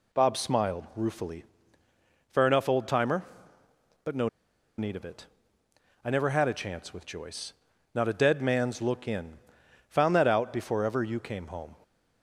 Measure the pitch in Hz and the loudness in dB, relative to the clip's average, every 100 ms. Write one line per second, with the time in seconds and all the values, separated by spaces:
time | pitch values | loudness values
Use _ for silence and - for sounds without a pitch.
0 | _ - 131 - - 120 101 87 - 110 | _ 2 2 2 -2 0 0 -2 -10 -4
1 | 110 - 87 82 - _ _ _ _ _ | -4 -2 -8 -8 -16 _ _ _ _ _
2 | _ _ _ - 131 135 131 131 117 127 | _ _ _ 2 4 4 2 0 2 0
3 | 120 170 - - - _ _ _ _ _ | 2 -2 -4 -20 -20 _ _ _ _ _
4 | - 135 113 _ _ _ _ - 107 92 | -8 -2 -4 _ _ _ _ -8 -6 -6
5 | 85 - - _ _ _ _ _ _ _ | -12 -16 -20 _ _ _ _ _ _ _
6 | 120 135 139 147 139 110 104 85 - 90 | -2 0 2 2 0 -2 -6 -8 -10 -14
7 | - 87 78 - - _ _ _ _ 120 | -12 -12 -12 -12 -14 _ _ _ _ -2
8 | 113 104 139 151 131 127 123 120 117 123 | -2 4 4 4 2 0 0 -2 -2 -2
9 | 123 101 82 78 - _ _ _ _ - | -4 -4 -6 -16 -20 _ _ _ _ 2
10 | 156 175 135 110 123 120 - 110 107 127 | 4 6 6 4 2 -6 -2 0 0 0
11 | 110 113 - 101 82 87 78 78 _ _ | -2 -4 -6 -10 -8 -10 -12 -18 _ _
12 | _ _ | _ _